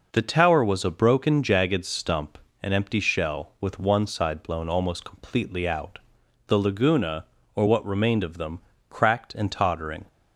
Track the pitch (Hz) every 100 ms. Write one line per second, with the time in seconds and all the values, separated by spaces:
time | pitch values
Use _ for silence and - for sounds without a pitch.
0 | _ - 110 156 175 160 110 95 95 82
1 | 113 131 156 151 127 95 92 95 - -
2 | - 80 76 - _ _ 98 98 101 107
3 | - - 80 73 - _ 98 - 98 104
4 | 104 - 82 78 - 82 82 87 90 87
5 | - - - 123 101 90 87 80 - -
6 | _ _ _ _ _ 104 101 98 135 156
7 | 85 78 - _ _ - 104 113 101 98
8 | 113 113 87 85 80 85 _ _ _ -
9 | 110 120 - - 101 - 95 80 80 80
10 | 98 _ _